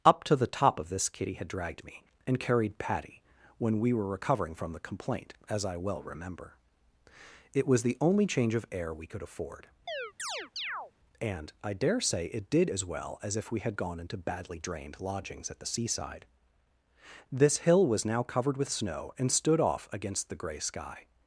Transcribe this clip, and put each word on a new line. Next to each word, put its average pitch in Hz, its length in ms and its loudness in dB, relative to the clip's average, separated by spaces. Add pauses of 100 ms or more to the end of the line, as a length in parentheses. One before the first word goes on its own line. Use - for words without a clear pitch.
Up 165 200 8
to 160 120 4
the 123 120 2
top - 320 4
of - 100 -8
this 92 200 -2
Kitty 95 240 -4
had 92 140 -8
dragged 87 360 -6
me, - 180 -16 (240)
and 127 140 0
carried 113 400 2
Patty, - 420 -4 (380)
when 110 200 2
we 120 140 4
were 107 140 2
recovering 95 480 0
from 82 180 -6
the 78 60 -10
complaint, - 560 -6 (120)
as 107 160 -2
I 90 140 -4
well 90 240 -4
remember. 85 540 -10 (1000)
It 135 140 2
was 123 160 6
the 123 180 2
only 196 240 6
'change 117 300 2
of 113 160 0
air' 85 240 -4
we 78 100 -10
could - 160 -10
afford, - 460 -8 (1500)
and 90 320 -6 (120)
I 104 100 -4
dare 170 260 2
say 87 260 0
it 104 240 -6
did 165 200 4
as 95 140 -2
well 73 360 -6
as 104 160 -6
if 107 140 -4
we 110 80 -2
had 104 180 -2
gone 87 220 -4
into 85 180 -8
badly 90 440 -6
drained 80 400 -8
lodgings 95 500 -6
at - 80 -12
the - 80 -12
seaside. 78 600 -4 (1040)
"This 139 260 6
hill 180 260 6
was 113 220 2
now 113 160 2
covered 127 340 0
with 135 140 -2
snow 76 480 -4
and 127 140 2
stood 160 280 4
off 87 320 2
against 98 380 -6
the 92 60 -8
gray 78 240 -6
sky. - 480 -8 (180)